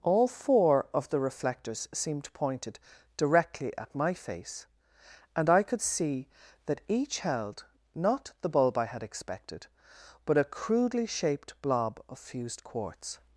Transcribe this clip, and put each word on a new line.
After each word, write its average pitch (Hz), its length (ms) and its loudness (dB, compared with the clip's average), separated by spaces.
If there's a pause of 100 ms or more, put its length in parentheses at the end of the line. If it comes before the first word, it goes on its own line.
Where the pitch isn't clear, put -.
All 208 240 4
four 185 640 4
of 139 160 0
the 147 100 0
reflectors 127 720 -4
seemed 147 400 -6
pointed 131 460 -6 (380)
directly 151 600 2
at - 160 -12
my 156 200 0
face, - 520 -10 (680)
and 160 140 2
I 180 140 8
could 220 180 -4
see 143 460 -2 (380)
that - 220 -2
each 254 320 0
held, 113 480 -4 (300)
not 202 380 -2 (100)
the 180 60 -2
bulb 135 300 4
I 117 80 0
had 113 160 -10
expected, - 640 -12 (580)
but 147 140 4
a 143 60 4
crudely 233 640 0
shaped - 560 -4
blob 120 460 0
of 127 100 -14
fused - 440 -10
quartz. - 560 -10 (180)